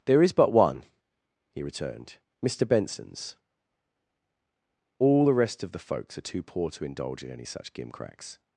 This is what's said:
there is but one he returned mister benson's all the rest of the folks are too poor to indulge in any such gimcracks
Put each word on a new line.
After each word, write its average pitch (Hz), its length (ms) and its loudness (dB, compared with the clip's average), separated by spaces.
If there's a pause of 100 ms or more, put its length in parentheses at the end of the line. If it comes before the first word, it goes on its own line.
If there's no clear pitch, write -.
there 143 180 6
is 175 100 2
but - 180 6
one 82 320 4 (680)
he 71 100 -10
returned 65 560 -10 (240)
mister 123 240 -2
benson's - 720 -4 (1600)
all 143 300 6
the 143 80 6
rest 120 280 0
of 92 120 -8
the - 120 -14
folks - 320 -8
are - 120 -12
too 92 120 -6
poor 85 300 -6
to - 140 -10
indulge 65 400 -10
in 64 60 -12
any 62 140 -14
such - 300 -14
gimcracks - 640 -16 (180)